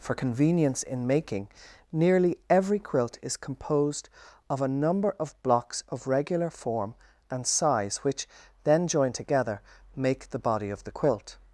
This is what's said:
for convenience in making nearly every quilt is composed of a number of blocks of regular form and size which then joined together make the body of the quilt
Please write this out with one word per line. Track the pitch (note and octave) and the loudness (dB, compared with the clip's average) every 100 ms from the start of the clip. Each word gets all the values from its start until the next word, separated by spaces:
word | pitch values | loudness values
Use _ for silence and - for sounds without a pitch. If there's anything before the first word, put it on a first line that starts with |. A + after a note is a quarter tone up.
for | - | -6
convenience | - C3 A#2 D3+ F3 D3 B2+ | -4 -2 2 2 4 2 0
in | - B2+ B2 | -6 -4 0
making | C#3+ - G2 G2+ - - - _ | 0 0 -8 -8 -18 -20 -20 _
nearly | D#3 E3+ F#3 F3 - _ | 2 4 6 4 0 _
every | F#3 F#3+ G#3 | 2 4 -2
quilt | - C#3 A#2+ - | 0 0 0 -4
is | C3 - | -10 -8
composed | - C3 - D3 D3 D3 - - - - _ | -8 -10 -2 0 0 -4 -14 -20 -20 -20 _
of | C3+ | -2
a | C3+ | 0
number | C3+ D3+ G3 G3+ - | 0 0 2 0 -2
of | D#3 - | -8 -4
blocks | B2+ A#2+ - - - | 2 2 2 -14 -10
of | B2 C3 | -8 0
regular | C3+ D3 F3 E3+ | 0 0 -2 -2
form | - B2+ A2+ G2+ - - _ _ | -4 -4 -4 -4 -10 -20 _ _
and | B2+ B2 | -6 -4
size | - D#3 A#2+ G2+ - | 0 2 0 -2 -2
which | C#3 - - - - _ | -4 -4 -10 -16 -20 _
then | D3+ D#3+ F3 | 2 2 2
joined | D#3+ C3 A#2+ | 0 0 -2
together | A2 C#3 A2+ G2+ - - - - | 0 0 0 -6 -10 -20 -16 -2
make | C3 C3+ - | 0 0 -6
the | B2 | -4
body | A#2+ G#2+ G2+ | 0 0 -2
of | G2+ | -8
the | - | -10
quilt | - D3+ G#2+ - - - | 0 0 0 -6 -20 -20